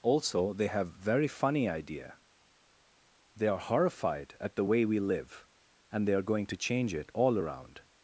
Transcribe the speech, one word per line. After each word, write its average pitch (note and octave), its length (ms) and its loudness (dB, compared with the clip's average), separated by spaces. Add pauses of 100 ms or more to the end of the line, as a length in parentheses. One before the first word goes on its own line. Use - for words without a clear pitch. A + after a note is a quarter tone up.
Also G#2 520 2
they G2+ 140 0
have G2 220 -2
very G#2+ 380 0
funny C#3 420 0
idea. D#2 480 -8 (1160)
They G#2+ 120 0
are G2 120 0
horrified G2+ 800 0
at - 160 -8
the G2+ 100 2
way A2+ 220 4
we G#2+ 140 2
live, F#2+ 460 -2 (460)
and G#2+ 160 0
they G2+ 60 4
are G2 100 2
going G#2 240 0
to F#2+ 100 -6
change A#2+ 380 -2
it D2+ 180 -6
all A#2+ 260 2
around." D2 440 -6 (220)